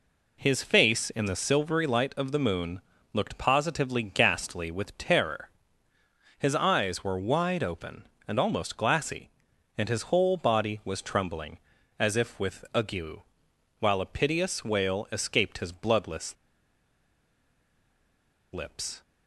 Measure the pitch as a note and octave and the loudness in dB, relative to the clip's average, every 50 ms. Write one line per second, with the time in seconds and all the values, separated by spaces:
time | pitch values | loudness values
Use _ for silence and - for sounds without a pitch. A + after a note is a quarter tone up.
0 | _ _ _ _ _ _ _ - - C#3 C3 - - - - G#3 C#3+ A2 A#2 - | _ _ _ _ _ _ _ -2 0 0 0 0 0 4 6 6 8 6 4 2
1 | - - - A2+ G#2+ G2 F2+ - - - C#3 D3 D3+ D#3+ D#3+ D#3+ D#3+ D3 A#2+ A#2 | -2 -4 -2 -2 0 0 0 -2 2 2 2 2 2 2 0 0 2 2 2 2
2 | C3 C#3 - - C#3 C3+ C#3 D3+ C#3 A2 F#2+ F2 F2 E2+ F2 F#2 _ _ _ _ | 0 0 -2 -6 -4 -2 -2 0 2 2 2 0 -2 -4 -6 -10 _ _ _ _
3 | _ _ - G#2+ G2 - - - - B2+ C3 D3 C#3+ E3 D3 - C#3 B2+ B2+ A#2+ | _ _ -4 -4 -4 -4 -8 0 2 4 4 4 2 0 -2 -2 -2 -2 -2 -4
4 | A2+ G2 - - A#2 G#2 E2+ - - - - F2 E2+ E2 E2 F#2 G2+ - - - | -4 -2 2 4 4 4 4 0 -6 -10 -8 -8 -6 -6 -4 -6 -6 -6 -8 -16
5 | - - F3 D3+ G2 D#2 D2+ - - - _ _ _ _ _ _ _ _ _ _ | 0 2 2 2 2 0 -6 -10 -12 -18 _ _ _ _ _ _ _ _ _ _
6 | _ _ _ _ _ - _ _ - C#3 C#3 C#3+ D#3 F#3 F#3 D3 G#2 F#2+ F2 - | _ _ _ _ _ -20 _ _ -2 0 0 2 2 2 2 2 0 0 -4 -4
7 | - G2 F#2 F#2+ F#2+ G#2+ C#3 E3 F3 F3+ F#3 F3 C3+ F2+ E2+ - - E2 D#2+ - | -4 -4 -4 -2 0 0 0 0 0 0 -2 -2 -2 -4 -4 -6 -10 -14 -14 -16
8 | - - _ _ _ - G#2 A#2 E3 A3+ F#3+ F2+ E2 - - - G#2+ A#2 D3+ D#3+ | -20 -20 _ _ _ -2 0 0 2 2 0 -2 -4 -6 -4 0 2 2 2 2
9 | - - - - - - _ _ _ _ _ _ _ _ _ - G#2+ G#2 A#2+ G#2+ | 0 -4 -10 -10 -12 -18 _ _ _ _ _ _ _ _ _ -4 -2 0 -2 -4
10 | - - E3+ F3+ F#3 F#3 F#3 E3 - A#2+ A2+ A2 G#2+ G#2+ G#2+ G#2 - F#2+ F#2+ - | 0 2 2 4 4 2 0 2 2 4 4 4 2 0 -6 -6 -6 -6 -6 -6
11 | - - - - F#2+ F2+ E2+ D#2+ D#2 D#2 D#2+ - _ _ _ _ _ _ _ - | -6 0 0 0 0 0 -6 -8 -8 -10 -14 -18 _ _ _ _ _ _ _ 0
12 | A2+ G#2+ G2+ A#2 A#2+ - - - G2 F#2+ - - - - - A#2+ A2 - G#2+ F#2 | 0 2 2 0 -2 -2 -2 -4 -4 -4 -4 -8 -18 -2 -2 -2 -2 -2 -6 -8
13 | E2 D#2 D#2+ G2+ - _ _ _ _ _ _ _ _ _ _ _ A2+ G#2 G2+ F#2+ | -8 -8 -12 -14 -18 _ _ _ _ _ _ _ _ _ _ _ 2 2 2 2
14 | F#2 - - - D3 C#3+ D#3+ E3 F#3 F#3+ - - - A#2 G#2+ G2+ F#2+ F#2+ F#2 G2+ | 0 -4 0 0 0 0 2 -2 -2 -4 -4 -8 -4 0 0 2 2 2 0 -2
15 | A2 - - G2+ - - - B2 G2+ - - - G2+ F2 E2+ - - A2 A2+ G#2 | -4 -6 -6 -6 -6 0 2 2 2 2 -4 -8 -8 -8 -8 -6 0 2 2 2
16 | E2+ F2 D#2+ D#2+ - - - _ _ _ _ _ _ _ _ _ _ _ _ _ | 2 -2 -8 -8 -8 -12 -14 _ _ _ _ _ _ _ _ _ _ _ _ _
17 | _ _ _ _ _ _ _ _ _ _ _ _ _ _ _ _ _ _ _ _ | _ _ _ _ _ _ _ _ _ _ _ _ _ _ _ _ _ _ _ _
18 | _ _ _ _ _ _ _ _ _ _ - F2 D2+ - _ - - - - - | _ _ _ _ _ _ _ _ _ _ -8 -8 -8 -8 _ -10 -10 -10 -10 -12
19 | _ _ _ _ _ | _ _ _ _ _